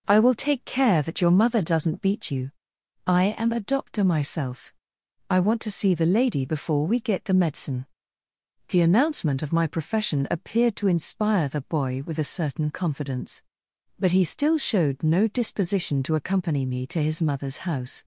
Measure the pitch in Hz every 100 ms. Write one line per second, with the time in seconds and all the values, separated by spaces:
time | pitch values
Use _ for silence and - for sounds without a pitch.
0 | - 214 233 247 294 277 - 247 262 170
1 | 147 - 175 185 233 226 165 160 160 151
2 | 196 202 - 135 131 _ _ _ _ _
3 | - 180 190 - 226 233 196 269 - -
4 | 190 160 143 - 131 127 - _ _ _
5 | _ _ _ 185 185 226 214 - 196 165
6 | 165 202 262 147 131 151 - 147 156 240
7 | - 196 - 185 170 - - 127 131 _
8 | _ _ _ _ _ _ _ 180 170 202
9 | 311 - 156 135 147 160 160 165 - 220
10 | - 143 135 170 - 233 240 - 202 170
11 | - - 208 208 143 151 - 156 131 131
12 | 156 156 151 - 151 - 151 - 170 139
13 | 139 127 - - _ _ _ _ _ _
14 | 185 185 185 - 294 320 - 202 151 135
15 | 156 170 214 - 233 - 175 196 - 139
16 | 131 156 - 190 170 147 131 127 127 170
17 | 151 156 156 139 135 - 180 139 127 -